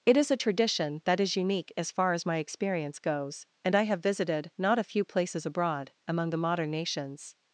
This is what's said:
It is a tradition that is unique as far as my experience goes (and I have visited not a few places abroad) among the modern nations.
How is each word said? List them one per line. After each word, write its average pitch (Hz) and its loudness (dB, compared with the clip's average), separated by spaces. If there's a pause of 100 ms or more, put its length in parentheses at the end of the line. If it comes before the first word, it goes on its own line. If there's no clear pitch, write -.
It 247 8
is 285 4
a 269 4
tradition 180 0
that 180 2
is 190 0
unique 185 -2
as 170 -4
far 185 0
as 170 -4
my 165 0
experience 160 -4
goes 147 -4 (200)
(and 185 2
I 208 6
have 208 0
visited 170 -2
not 202 2
a 214 -4
few 202 0
places 175 -2
abroad) 156 -2 (160)
among 165 0
the 165 -2
modern 165 0
nations. 147 -6 (180)